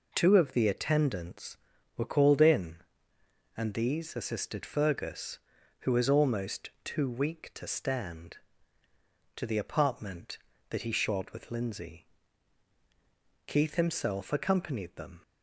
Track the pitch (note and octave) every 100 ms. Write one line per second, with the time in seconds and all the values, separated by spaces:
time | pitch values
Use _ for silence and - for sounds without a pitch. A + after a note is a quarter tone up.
0 | _ - F3 G3+ C#3+ B2+ A2 - - D3+
1 | D3 G2 E2+ - - - _ _ _ -
2 | A#2 - C#3+ C#3 D#3 C3 E2+ D#2+ _ _
3 | _ _ _ _ _ - A2+ G#2+ A#2+ D#3
4 | D#3+ - - A2 - G2+ - - D3+ C#3+
5 | D#2+ D#2 - - _ _ _ _ - B2
6 | B2 C#3+ C#3+ G#2+ G2 - - _ - -
7 | C3+ A#2+ D3+ E3 - - - - - C3
8 | F#2 E2 E2 - _ _ _ _ _ _
9 | _ _ _ - A2+ G#2+ - - C#3+ A#2
10 | G#2 F2+ - - _ _ _ A2 A#2 G#2+
11 | - G2 F#2+ G#2+ - A#2 A#2+ G2+ D#2+ D#2+
12 | _ _ _ _ _ _ _ _ _ _
13 | _ _ _ _ - D3 D#3 - E3+ -
14 | A2+ G2 - D3 - F#3+ - B2 F2 -
15 | D#2 E2+ _ _